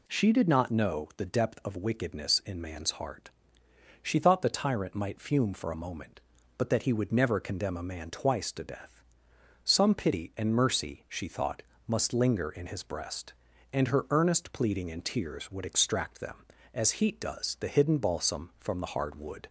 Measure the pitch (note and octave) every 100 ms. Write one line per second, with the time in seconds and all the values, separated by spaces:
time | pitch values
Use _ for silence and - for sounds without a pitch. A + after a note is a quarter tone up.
0 | _ - G#3 A#3 F#3 C3+ A#2+ A2 G#2 D2+
1 | D2+ - F#2 A#2 A2+ - - G2 G#2 -
2 | F2 D2+ D2 - - F2 E2 D#2 D#2+ -
3 | C#2+ C2+ - _ _ _ _ _ - -
4 | - D#3 E3 - A#2+ - C#3 A2+ F#2 G2+
5 | G2+ - - C#3+ A2 F#2+ F#2 D#2+ E2+ E2
6 | - - _ _ _ - A#2+ A#2 - A2
7 | G2+ A2+ C3 G2+ - F#2+ G2 F2 F2+ F2+
8 | E2 - C3+ A#2 - - D#2 - - _
9 | _ _ _ _ - _ - - G#3 G3+
10 | E3+ G2+ D#2+ - A2 A2+ B2+ - D2 -
11 | _ - E2 - C#2 - - _ - A2
12 | - A#2+ B2+ G#2+ D#2+ - F2 F#2+ - D2+
13 | - - - - _ _ _ C#3 C3 C3+
14 | - D3 E3+ E3+ - - A2+ F#2+ F2 E2
15 | - B2 D#2+ C#2+ - F#2+ - - - G2
16 | D#2+ - - - - - - B2 A2 -
17 | G#3+ - D2+ - - - - - C#3+ D3+
18 | G#2 E2+ - D2+ D#2 _ - F2+ F2 -
19 | D2 D2 D2+ - -